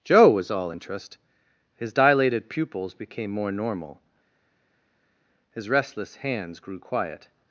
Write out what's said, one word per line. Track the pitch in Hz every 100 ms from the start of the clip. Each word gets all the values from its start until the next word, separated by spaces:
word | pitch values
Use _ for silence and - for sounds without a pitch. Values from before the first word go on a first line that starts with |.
Joe | - 190 208
was | 101 90
all | 101 90
interest. | 92 - 98 - - _ _ _ _ _ _
His | 117
dilated | 135 135 143 131 117 -
pupils | - 160 95 95
became | - 107 - 107
more | 104 104
normal, | 101 113 95 76 71 _ _ _ _ _ _ _ _ _ _ _ _ _ _ _
his | 113 104
restless | 139 131 - 98 -
hands | 139 120 85 87
grew | - 95
quiet. | - 120 90 73 - _ _